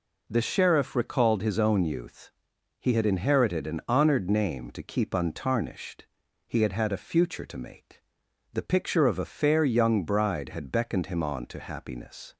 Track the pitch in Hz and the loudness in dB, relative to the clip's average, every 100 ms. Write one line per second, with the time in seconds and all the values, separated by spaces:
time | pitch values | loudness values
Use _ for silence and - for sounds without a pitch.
0 | _ _ _ 110 - - 185 156 135 123 | _ _ _ -2 0 2 4 4 0 -4
1 | - - 117 107 107 95 110 104 85 67 | -2 2 2 2 0 2 2 2 0 -2
2 | 58 - - _ _ _ _ _ 131 113 | -8 -16 -20 _ _ _ _ _ 0 2
3 | 104 95 110 143 113 85 73 80 - 127 | 2 0 2 2 2 0 -4 -6 0 2
4 | 151 135 90 104 101 67 60 - - - | 2 2 0 0 0 -4 -8 -10 -6 -4
5 | 107 92 85 - 131 127 73 - - - | -2 0 -2 -2 -2 -2 -2 -8 -16 -18
6 | - _ _ _ _ 117 107 95 107 95 | -20 _ _ _ _ 0 0 0 -2 -2
7 | - 165 175 - - 69 58 50 _ - | 0 0 0 -4 -10 -10 -10 -14 _ -20
8 | _ _ _ _ _ 110 - 185 - 170 | _ _ _ _ _ -6 0 -2 2 2
9 | 135 90 85 - 147 156 151 117 113 110 | 4 2 -4 0 2 2 2 4 4 2
10 | 82 104 107 82 69 85 69 113 120 98 | 2 0 2 -2 -4 -8 -4 -4 0 -2
11 | 85 85 76 67 60 78 - 71 73 62 | -2 -2 -2 -4 -6 -10 -10 -10 -8 -10
12 | 55 - - | -12 -16 -18